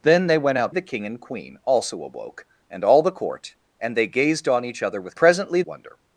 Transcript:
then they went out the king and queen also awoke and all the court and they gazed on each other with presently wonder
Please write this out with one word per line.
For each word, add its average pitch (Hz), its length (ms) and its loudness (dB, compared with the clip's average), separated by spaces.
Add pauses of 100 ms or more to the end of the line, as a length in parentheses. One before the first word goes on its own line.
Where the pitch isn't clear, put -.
then 175 240 4
they 160 120 2
went 139 180 0
out 120 160 -2
the 180 120 -4
king 113 240 -10
and 117 160 -10
queen 73 440 -16
also 113 380 -2
awoke 64 440 -16 (220)
and 90 140 -10
all 131 200 6
the 185 80 0
court 85 440 -10 (260)
and 117 160 -4
they 113 100 2
gazed 147 420 -2
on 123 160 0
each 123 180 -8
other 101 180 -4
with 90 160 -14
presently 175 480 4
wonder - 340 -18 (180)